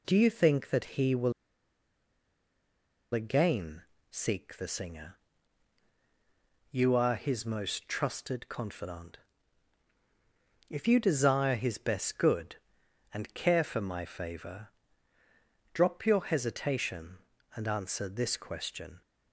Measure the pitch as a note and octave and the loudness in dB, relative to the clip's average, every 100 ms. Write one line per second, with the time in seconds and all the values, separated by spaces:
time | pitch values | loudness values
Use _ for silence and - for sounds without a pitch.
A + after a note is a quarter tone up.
0 | - F#3+ A#3 - E3 C#3 - C3+ - - | 4 4 4 6 6 6 2 -2 -2 0
1 | C3 B2+ B2 - _ _ _ _ _ _ | 2 4 2 0 _ _ _ _ _ _
2 | _ _ _ _ _ _ _ _ _ _ | _ _ _ _ _ _ _ _ _ _
3 | _ A#2 A2 C#3 F3 A#2+ E2 D#2 - _ | _ -4 0 2 4 2 -4 -10 -18 _
4 | _ - - G2 - - F#2 - F#2 D#2+ | _ -6 -4 -4 -6 -10 -8 -6 -8 -10
5 | D#2 - _ _ _ _ _ _ _ _ | -14 -18 _ _ _ _ _ _ _ _
6 | _ _ _ _ _ _ _ B2+ B2+ B2 | _ _ _ _ _ _ _ 2 4 6
7 | B2 A2+ - A#2 A2+ A2 G2 - - - | 4 2 -2 -2 -2 -4 -4 -6 -6 -2
8 | C3+ - - B2+ - - G#2+ - F2+ E2+ | -2 -4 -6 -8 -6 -8 -8 -6 -10 -10
9 | E2 - _ _ _ _ _ _ _ _ | -14 -20 _ _ _ _ _ _ _ _
10 | _ _ _ _ _ _ _ D3 - A#3+ | _ _ _ _ _ _ _ -2 4 4
11 | A3 C#3+ C#3 C3+ C3+ A#2 A#2+ G#2+ - G2 | 4 4 4 4 2 2 0 -2 -2 -2
12 | - - A#2 F#2 D#2+ - _ _ _ _ | -4 2 2 2 -4 -18 _ _ _ _
13 | _ G#2+ G#2+ - - E3+ D3+ A#2 G2 F2 | _ -8 -8 -2 2 2 0 -4 -4 -6
14 | E2+ - E2+ E2+ F#2+ F#2+ G#2+ _ _ _ | -8 -8 -8 -8 -12 -12 -16 _ _ _
15 | _ _ _ _ _ _ _ - F3+ - | _ _ _ _ _ _ _ 2 2 2
16 | A3 G3+ - D3+ A#2+ - - C3+ - F2 | 2 2 2 0 0 -4 -4 -2 -4 -8
17 | E2 F2+ _ _ _ - A2 G#2+ F#2+ - | -12 -18 _ _ _ -8 -4 -4 -4 -6
18 | G2+ G#2 A#2+ - - E2+ - - D#2+ E2+ | -6 -4 -4 -4 -6 -8 -8 -10 -14 -16
19 | _ _ _ | _ _ _